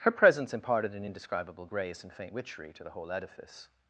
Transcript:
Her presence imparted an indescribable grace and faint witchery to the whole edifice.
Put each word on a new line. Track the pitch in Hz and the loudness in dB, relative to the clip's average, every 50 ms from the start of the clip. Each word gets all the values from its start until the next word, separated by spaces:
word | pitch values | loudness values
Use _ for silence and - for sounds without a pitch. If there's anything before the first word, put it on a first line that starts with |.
Her | - 233 | 4 2
presence | 226 - 220 190 147 147 135 - - | 6 10 10 10 10 8 -2 -4 -4
imparted | 113 - - 120 110 107 101 101 | -4 0 2 2 2 2 0 -2
an | 101 101 | -4 -8
indescribable | 101 95 95 - - - 87 90 90 82 90 90 | -8 -8 -10 -8 -4 -4 -4 -4 -6 -10 -14 -12
grace | 85 104 101 95 90 85 - - | -4 -4 -2 -2 -2 -6 -10 -14
and | 92 | -16
faint | - - 98 90 | -12 -12 -12 -8
witchery | 98 120 123 - - - 78 76 76 | -8 -8 -8 -8 -12 -12 -14 -14 -14
to | - 85 | -14 -14
the | 82 | -12
whole | - - 82 85 90 | -10 -10 -8 -4 -4
edifice. | 95 92 87 - - - - - - - - _ _ _ | -4 -4 -6 -12 -18 -18 -18 -18 -20 -20 -20 _ _ _